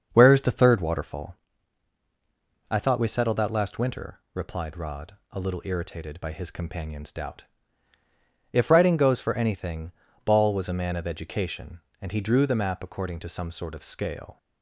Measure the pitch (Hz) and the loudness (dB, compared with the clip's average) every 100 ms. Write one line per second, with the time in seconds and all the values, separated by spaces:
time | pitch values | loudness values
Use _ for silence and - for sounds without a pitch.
0 | _ 113 127 135 - - 127 110 82 80 | _ 8 10 8 4 4 6 6 2 -2
1 | - 73 78 - _ _ _ _ _ _ | -4 -10 -10 -16 _ _ _ _ _ _
2 | _ _ _ _ _ _ _ 107 - 120 | _ _ _ _ _ _ _ -2 0 0
3 | 113 - 117 107 104 107 101 - 127 - | 0 0 0 0 0 -2 -4 -2 -4 -4
4 | - - _ 87 - 92 78 85 80 71 | -12 -16 _ -8 -6 -6 -6 -6 -8 -8
5 | 76 - _ 98 92 90 - 90 85 85 | -12 -18 _ -6 -4 -4 -4 -4 -4 -8
6 | 78 76 80 76 87 - 85 - 78 73 | -10 -8 -8 -6 -8 -6 -6 -6 -8 -8
7 | 73 - 73 - _ _ _ _ _ _ | -10 -8 -8 -10 _ _ _ _ _ _
8 | _ _ _ _ _ 120 - 165 180 165 | _ _ _ _ _ -2 4 6 6 4
9 | 135 127 - 120 113 95 90 80 82 _ | 4 2 -2 0 -2 -2 -6 -6 -10 _
10 | _ _ - 107 107 101 92 90 90 87 | _ _ 2 4 4 0 -2 -2 -2 -4
11 | 85 78 80 - 90 - - 82 _ _ | -4 -8 -6 -4 -4 -6 -14 -18 _ _
12 | 90 110 98 127 139 117 98 92 92 - | -6 -4 2 2 4 0 -2 -4 -8 -6
13 | 92 85 85 - 85 - 82 76 - - | -6 -6 -8 -8 -8 -6 -8 -8 -8 -6
14 | 95 73 - - _ _ | -6 -6 -12 -20 _ _